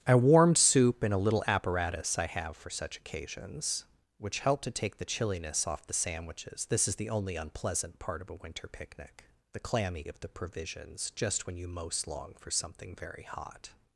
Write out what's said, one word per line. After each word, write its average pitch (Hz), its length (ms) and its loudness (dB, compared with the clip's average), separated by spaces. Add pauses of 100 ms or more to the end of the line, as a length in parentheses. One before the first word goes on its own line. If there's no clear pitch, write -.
I 127 80 8
warmed 156 420 10
soup - 460 6
in 104 100 2
a 98 40 4
little 104 280 4
apparatus 87 720 0
I 85 80 0
have 82 320 -6
for - 140 -14
such - 260 -8
occasions, - 880 -8 (320)
which 101 220 -6
helped 139 240 2
to 127 80 -4
take - 260 -4
the - 80 -8
chilliness 87 640 -2
off 76 180 -6
the - 80 -6
sandwiches, - 720 -4
this - 220 2
is 104 80 -2
the 107 140 -6
only 98 260 -2
unpleasant 82 640 -6
part 82 240 -6
of 87 80 -14
a 85 40 -10
winter 85 320 -14
picnic, - 580 -16 (280)
the - 60 -8
clammy 92 480 -2
of - 140 -12
the - 80 -10
provisions - 840 -8
just - 360 -2
when 90 100 -8
you 87 100 -8
most 85 400 -6
long 71 320 -8
for - 100 -14
something 87 460 -6
very - 300 -12
hot. - 460 -12 (240)